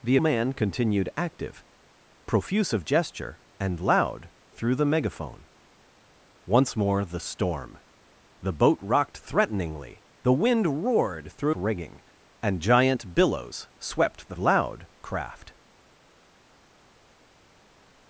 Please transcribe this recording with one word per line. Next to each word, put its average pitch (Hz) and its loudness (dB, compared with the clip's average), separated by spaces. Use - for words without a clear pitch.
The 123 4
man 135 2
continued 104 0
active, - -8
profuse 180 0
of 92 -2
gesture 107 -2
and 92 -2
loud 90 0
through 120 0
the 147 0
megaphone. 110 -4
Once 120 2
more 101 2
the 85 -6
storm. 71 -4
The 92 -2
boat 120 4
rocked 123 -2
threateningly, 82 -4
the 127 4
wind 180 2
roared 104 0
through 147 -2
rigging, 90 -4
and 98 0
giant 120 2
billows 82 0
swept - -4
the 87 -10
loud 87 0
craft. - -10